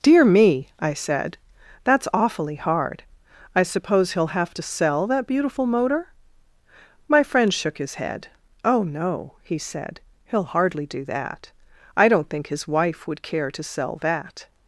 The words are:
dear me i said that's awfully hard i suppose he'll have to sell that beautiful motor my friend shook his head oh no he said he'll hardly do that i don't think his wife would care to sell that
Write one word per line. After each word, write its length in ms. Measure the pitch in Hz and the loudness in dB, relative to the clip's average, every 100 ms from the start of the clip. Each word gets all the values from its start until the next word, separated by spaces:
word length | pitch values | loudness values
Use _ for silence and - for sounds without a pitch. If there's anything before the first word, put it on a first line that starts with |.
dear 220 | 277 339 | 8 8
me 480 | 254 190 220 131 - _ | 8 8 6 4 -4 _
i 160 | 156 | -6
said 420 | 143 - 143 - - _ _ - - | -4 -4 -4 -4 -10 _ _ -20 -6
that's 240 | - 269 - | 0 2 2
awfully 440 | 208 226 - 151 | 0 0 -2 -6
hard 480 | 147 - 165 135 - _ _ _ _ - | -4 -2 -2 -2 -8 _ _ _ _ -2
i 80 | 185 | 0
suppose 520 | 180 196 - 196 180 | 0 -2 0 0 2
he'll 200 | 180 160 | -2 -2
have 220 | 185 170 | -2 -4
to 80 | - | -6
sell 460 | - - 160 147 202 | -12 -2 0 0 0
that 200 | 269 - | -2 -2
beautiful 380 | 262 285 - | -2 -2 -2
motor 480 | 254 240 254 302 349 _ _ _ _ _ _ - - _ - | -2 0 0 -2 -6 _ _ _ _ _ _ -20 -20 _ 2
my 120 | 294 | 4
friend 320 | 285 262 220 | 4 2 2
shook 260 | 185 160 - | 0 -4 -6
his 160 | 139 | -10
head 340 | - 127 - - _ _ _ | -6 -8 -8 -12 _ _ _
oh 200 | 220 247 | 0 0
no 520 | 180 147 175 160 135 _ | -2 -4 -4 -4 -10 _
he 140 | _ 156 | _ -8
said 420 | - - - - _ _ _ | -6 -10 -10 -14 _ _ _
he'll 280 | 220 175 | -4 0
hardly 300 | 165 180 151 | 0 0 -2
do 180 | 147 135 | -8 -8
that 480 | 139 120 131 - - _ _ _ - - | -6 -6 -6 -12 -18 _ _ _ -6 2
i 100 | 220 | 4
don't 220 | 202 147 | 4 0
think 180 | 151 143 | -8 -6
his 180 | 147 | -8
wife 440 | - 151 170 156 - | -2 0 0 -4 -10
would 140 | 151 | -10
care 280 | - 160 139 | -6 -6 -6
to 120 | - | -8
sell 340 | 151 - 131 - | -10 -8 -8 -4
that 500 | 160 165 - - - _ | -4 -4 -8 -20 -20 _